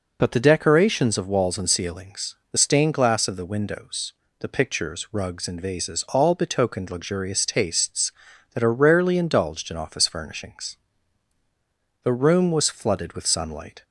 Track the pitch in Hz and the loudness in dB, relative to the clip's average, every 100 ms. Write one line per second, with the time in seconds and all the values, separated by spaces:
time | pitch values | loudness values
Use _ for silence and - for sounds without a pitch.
0 | _ _ 123 120 139 156 165 151 214 - | _ _ 0 4 4 6 6 6 4 2
1 | 123 104 95 98 90 87 90 - 87 87 | 0 0 0 0 0 -2 -2 -2 -2 -8
2 | 95 - - - _ - - 143 156 143 | -14 -10 -12 -12 _ -2 2 4 2 2
3 | 123 110 - 92 87 104 101 92 - - | 2 2 -2 -4 -6 -4 -4 -6 -10 -10
4 | - _ _ _ - - 131 - 78 76 | -10 _ _ _ -6 -2 -2 -2 -6 -8
5 | - 107 92 87 - 87 95 90 - 85 | -8 -6 -6 -6 -8 -6 -6 -6 -6 -6
6 | - 131 160 175 165 - 120 - 92 87 | -2 2 2 2 -2 0 0 -2 -8 -8
7 | - 98 95 98 - - 87 - - - | -6 -6 -4 -4 -2 -2 -2 -2 -4 -4
8 | - _ - - _ - 117 120 147 170 | -6 _ -20 -20 _ 0 0 4 6 6
9 | 180 180 170 127 80 80 - 82 78 - | 4 0 2 2 0 -6 -8 -8 -8 -2
10 | - 82 78 - - - - - _ _ | -2 -2 -10 -12 -16 -14 -16 -16 _ _
11 | _ _ _ _ _ _ _ _ _ _ | _ _ _ _ _ _ _ _ _ _
12 | 123 123 143 180 180 156 - - 117 95 | -2 2 4 4 2 2 -2 -2 -2 -2
13 | 82 - - 85 80 76 80 - _ | -4 -6 -4 -4 -4 -10 -14 -20 _